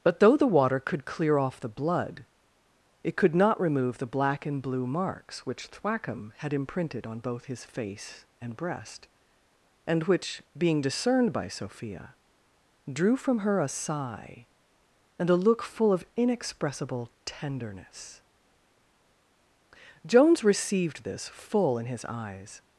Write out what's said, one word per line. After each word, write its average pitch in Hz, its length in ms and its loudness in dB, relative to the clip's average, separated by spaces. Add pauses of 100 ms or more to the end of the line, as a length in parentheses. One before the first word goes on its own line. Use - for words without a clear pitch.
But 170 160 2
though 233 180 8
the 285 100 4
water 135 340 4
could - 260 -4
clear 151 320 0
off 135 220 -2
the 127 80 -8
blood, 135 580 -4 (800)
it 165 140 -4
could 170 180 4
not 202 240 4
remove 135 380 0
the 135 80 -6
black 139 400 -2
and 143 160 -4
blue 127 240 -4
marks 156 600 -6
which - 240 -8
Thwackum 113 680 -6
had 147 160 -6
imprinted 139 520 -4
on 113 140 -10
both 120 260 -6
his 123 180 -10
face - 600 -10 (140)
and 120 160 -10
breast, 156 520 -10 (800)
and 165 180 2
which, - 380 0 (160)
being 156 240 2
discerned 240 520 2
by 101 140 -4
Sophia, - 680 -12 (760)
drew 185 240 2
from 247 240 0
her 202 200 0
a 139 80 2
sigh 131 800 -8 (680)
and 180 120 2
a 180 60 8
look 220 260 4
full 220 300 0
of 175 140 0 (100)
inexpressible 151 960 -2 (140)
tenderness. 117 960 -10 (1800)
Jones 269 400 8
received 185 580 2
this - 240 -8
full 156 500 0
in 117 100 -6
his 123 180 -8
eyes 104 560 -10 (160)